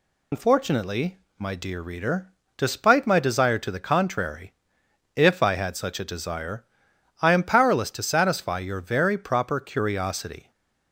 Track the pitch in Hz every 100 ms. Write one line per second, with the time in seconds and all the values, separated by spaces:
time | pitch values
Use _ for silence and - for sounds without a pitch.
0 | _ _ _ - - 240 - 131 95 104
1 | 170 - _ _ 98 95 95 87 85 87
2 | 104 180 185 _ _ - 135 - 214 262
3 | 220 185 139 120 127 113 - 92 - 160
4 | 185 - 85 76 92 _ _ _ _ _
5 | _ - 165 180 104 92 92 - 95 -
6 | 92 87 87 82 80 110 _ _ _ _
7 | _ _ 160 180 175 226 262 160 101 -
8 | - 151 185 - - 90 95 98 90 120
9 | 180 202 - 123 123 139 - - 107 98
10 | 95 - 85 - _ _ _ _ _